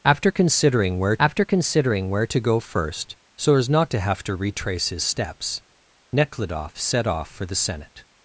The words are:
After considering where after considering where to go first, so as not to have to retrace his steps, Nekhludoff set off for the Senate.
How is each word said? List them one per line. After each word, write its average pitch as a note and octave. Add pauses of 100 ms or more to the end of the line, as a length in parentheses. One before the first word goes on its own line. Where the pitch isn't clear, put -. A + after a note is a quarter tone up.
After D3
considering B2
where F#2+
after D3+
considering B2+
where G2+
to -
go A2+
first, - (200)
so D3
as B2
not D#3+
to A#2
have F#2+
to G2+
retrace G2
his E2+
steps, - (540)
Nekhludoff F2
set A#2+
off D#2+
for -
the F2+
Senate. - (200)